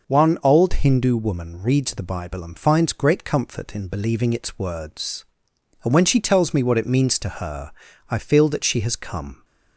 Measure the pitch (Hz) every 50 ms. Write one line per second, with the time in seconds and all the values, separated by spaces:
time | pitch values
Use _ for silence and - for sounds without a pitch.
0 | _ _ 139 143 156 160 165 - - 135 143 165 185 180 - - - 139 131 127
1 | 120 127 123 113 107 110 92 87 85 85 85 87 95 117 139 143 131 - - -
2 | 92 87 92 90 87 87 - 92 82 85 85 - - 151 151 160 165 160 - -
3 | - 139 - - - - - 139 120 - - - - - - 104 98 90 - 104
4 | 101 113 117 107 123 120 117 - - - - - 98 90 85 80 78 76 _ -
5 | - - - - _ _ _ _ _ _ _ _ _ _ _ _ - 117 127 165
6 | 185 - - 240 - - 196 185 175 - - 147 123 123 120 113 - 120 127 131
7 | 131 127 - - - 95 - - 92 80 73 71 69 - - - - - - _
8 | _ _ 117 101 - - 147 147 151 151 143 - - - - 123 101 120 - -
9 | - - - 85 69 69 67 - _ _ _ _ _ _ _